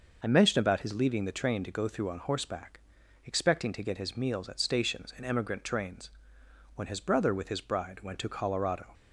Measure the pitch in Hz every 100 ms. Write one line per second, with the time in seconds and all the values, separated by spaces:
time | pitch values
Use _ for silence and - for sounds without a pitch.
0 | - - 113 139 202 - 107 95 107 104
1 | 131 117 95 - 131 110 90 98 107 -
2 | 98 87 - 139 - 85 - - - -
3 | - - - - - 160 117 98 104 95
4 | 98 - 131 104 92 - - 123 113 -
5 | - - 127 123 107 95 - 117 95 87
6 | - - - - - - - - 101 101
7 | - 247 156 95 95 101 - 101 90 95
8 | 95 95 110 - 98 95 95 90 - -
9 | -